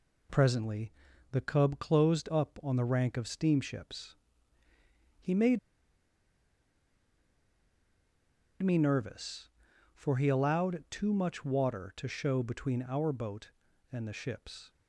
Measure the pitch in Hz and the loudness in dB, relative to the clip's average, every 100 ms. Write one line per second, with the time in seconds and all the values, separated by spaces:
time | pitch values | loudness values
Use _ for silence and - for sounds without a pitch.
0 | _ _ _ - 135 120 110 107 110 _ | _ _ _ 2 4 2 -4 -6 -8 _
1 | - - _ 131 - 143 143 139 - 156 | -20 -20 _ -6 0 2 2 0 2 4
2 | 156 165 - 160 117 - 143 127 120 127 | 4 2 0 -2 -2 -6 -2 -2 2 2
3 | 127 123 113 - 160 147 - 104 - - | 0 -2 -8 -2 2 2 0 -12 -12 -16
4 | - _ _ _ _ _ _ _ _ _ | -16 _ _ _ _ _ _ _ _ _
5 | _ _ - 190 233 240 _ _ _ _ | _ _ -2 2 4 2 _ _ _ _
6 | _ _ _ _ _ _ _ _ _ _ | _ _ _ _ _ _ _ _ _ _
7 | _ _ _ _ _ _ _ _ _ _ | _ _ _ _ _ _ _ _ _ _
8 | _ _ _ _ _ _ 190 175 147 139 | _ _ _ _ _ _ 2 4 4 4
9 | 104 - - - - _ _ _ _ _ | 0 -12 -14 -14 -18 _ _ _ _ _
10 | - 131 143 131 139 160 185 175 - - | -2 2 2 4 2 2 0 -4 -10 -4
11 | 208 202 180 - 139 131 131 107 90 - | 0 0 0 -4 -2 2 2 -2 -12 -10
12 | 123 - 147 131 120 123 139 123 127 135 | -10 -4 0 0 -2 -4 -2 -2 -2 -2
13 | 160 127 113 101 - _ _ _ _ 123 | -2 -2 -6 -8 -14 _ _ _ _ -8
14 | 110 104 - 110 - - - _ | -8 -6 -8 -10 -14 -20 -20 _